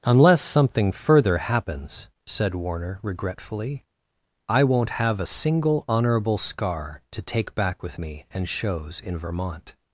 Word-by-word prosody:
"Unless 140 +7 +8
something 120 -9 +4
further 140 - +4
happens," 85 -10 -4 0.2
said 100 -4 -1
Warner, 90 +1 -6
regretfully, 105 +6 -7 0.7
"I 130 +6 +5
won't 125 -4 +2
have 115 -3 -1
a 95 - -2
single 155 - +2
honorable 115 -1 +1
scar 75 -6 -4
to - - -8
take 115 -2 -3
back 95 -3 -3
with 90 - -10
me 75 -3 -11
and 95 -1 -5
shows 85 -5 -2
in 90 -2 -7
Vermont." 85 0 -8
100 Hz, 140 wpm, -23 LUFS, 90-120 Hz, 0.7 s, Unless